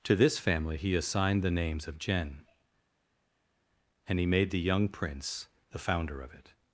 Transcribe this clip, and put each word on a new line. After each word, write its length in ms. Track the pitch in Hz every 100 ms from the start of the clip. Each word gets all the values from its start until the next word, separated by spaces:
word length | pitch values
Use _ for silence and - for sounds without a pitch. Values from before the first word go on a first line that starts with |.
To 120 | -
this 220 | 98 143 -
family 400 | - 80 78 78
he 180 | 95
assigned 480 | 90 - 101 95 101
the 80 | 92
names 360 | 87 82 78 76
of 100 | 78
Gen, 480 | - 92 73 71 - _ _ _ _ _ _ _ _ _ _ _ _ _ _ _ -
and 120 | 90
he 80 | 87
made 240 | 92 95
the 80 | 95
young 300 | 87 95 104
Prince 600 | - 82 69 - - - _ _
the 80 | -
founder 420 | - 87 80 69
of 120 | 65
it. 220 | - - _ _